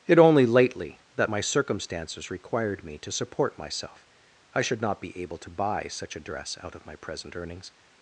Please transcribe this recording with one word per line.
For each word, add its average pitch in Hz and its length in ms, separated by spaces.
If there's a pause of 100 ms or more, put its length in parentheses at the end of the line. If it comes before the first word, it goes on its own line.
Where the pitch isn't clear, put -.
"It 170 120
only 156 260
lately 117 540 (160)
that 110 160
my 104 120
circumstances 92 880
required 101 540
me 76 140
to - 140
support - 460
myself. - 480 (480)
I 135 80
should 120 180
not 107 200
be 90 200
able 85 180
to - 120
buy 92 380
such - 280
a 82 40
dress 73 420
out 85 120
of - 120
my 78 100
present - 400
earnings." 87 360 (300)